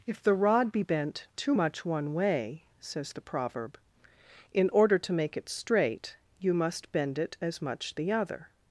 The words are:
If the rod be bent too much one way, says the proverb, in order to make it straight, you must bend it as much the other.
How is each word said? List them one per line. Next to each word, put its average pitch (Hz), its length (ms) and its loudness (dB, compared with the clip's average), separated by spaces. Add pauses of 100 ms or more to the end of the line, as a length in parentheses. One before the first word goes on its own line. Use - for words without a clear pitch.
If 214 160 -6
the 208 100 6
rod 208 380 4
be 214 100 0
bent 156 560 -2
too - 180 0
much 175 320 2
one 151 300 -2
way, 160 520 -2 (140)
says - 340 -10
the 143 80 -10
proverb, 123 580 -6 (760)
in 190 160 4
order 208 300 6
to 185 140 -2
make 156 240 0
it - 120 -10
straight, - 680 0 (200)
you 185 160 0
must 170 380 -2
bend 143 260 0
it - 240 -4
as 170 220 -4
much - 320 -6
the 160 160 -2
other. 214 400 -4 (200)